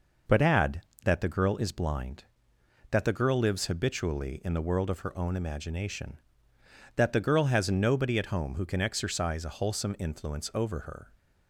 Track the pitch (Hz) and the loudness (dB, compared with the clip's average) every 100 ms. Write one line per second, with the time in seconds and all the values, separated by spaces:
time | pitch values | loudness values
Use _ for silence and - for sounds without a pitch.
0 | _ _ - 110 156 135 71 78 - - | _ _ 2 4 6 4 4 -2 -12 -4
1 | 98 85 90 95 95 104 104 - 80 71 | 2 2 2 2 2 2 -4 -2 -2 -2
2 | 64 71 _ _ _ _ _ _ - 139 | -6 -12 _ _ _ _ _ _ -2 0
3 | - 101 127 131 110 95 - 87 123 - | 2 2 2 4 2 0 -2 0 -2 -2
4 | 87 73 67 65 - 85 80 90 95 92 | -2 -2 -4 -6 -2 -2 2 0 0 -4
5 | 95 - 87 92 82 73 82 85 98 - | -6 -4 -2 -2 -4 -6 -6 -6 -6 -8
6 | - - _ _ _ _ _ - - - | -12 -14 _ _ _ _ _ -20 -8 0
7 | 117 113 101 156 143 120 98 95 107 135 | 2 2 2 2 4 2 4 2 4 2
8 | 131 113 95 92 73 71 92 92 92 - | 2 0 0 -2 -2 -4 -2 -2 -2 -2
9 | 104 - 85 80 82 - 101 107 101 101 | -4 -2 -2 -2 -6 -4 -4 -2 -4 -4
10 | 85 76 78 73 - 107 113 78 - - | -4 -4 -6 -6 -4 -4 -2 -4 -8 -14
11 | - _ _ _ | -18 _ _ _